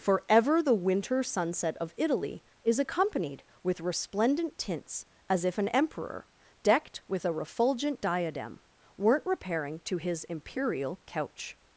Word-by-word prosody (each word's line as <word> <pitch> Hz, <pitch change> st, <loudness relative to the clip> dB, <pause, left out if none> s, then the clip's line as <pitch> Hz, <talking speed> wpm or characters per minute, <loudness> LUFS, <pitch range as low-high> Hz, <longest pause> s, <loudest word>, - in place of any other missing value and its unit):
For 195 Hz, -1 st, +3 dB
ever 270 Hz, +10 st, +7 dB
the 270 Hz, -5 st, +5 dB
winter 200 Hz, +5 st, +2 dB
sunset 175 Hz, -9 st, -1 dB
of 170 Hz, 0 st, -5 dB
Italy 320 Hz, -1 st, -1 dB, 0.2 s
is 230 Hz, +3 st, +3 dB
accompanied 280 Hz, -, 0 dB, 0.2 s
with 180 Hz, -2 st, -1 dB
resplendent 230 Hz, -, 0 dB
tints -, -, -4 dB, 0.2 s
as 185 Hz, -2 st, +2 dB
if 180 Hz, +1 st, 0 dB
an 200 Hz, -1 st, +2 dB
emperor, 275 Hz, +7 st, -1 dB, 0.4 s
decked 230 Hz, +9 st, +3 dB
with 190 Hz, -1 st, -2 dB
a 175 Hz, -, +2 dB
refulgent 255 Hz, -, 0 dB
diadem, 170 Hz, -2 st, -2 dB, 0.4 s
weren't 225 Hz, -, +4 dB
repairing 165 Hz, -, -2 dB
to 185 Hz, -, -1 dB
his 170 Hz, -1 st, -3 dB
imperial 165 Hz, -, -3 dB
couch. -, -, -6 dB
200 Hz, 140 wpm, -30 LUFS, 175-265 Hz, 0.4 s, ever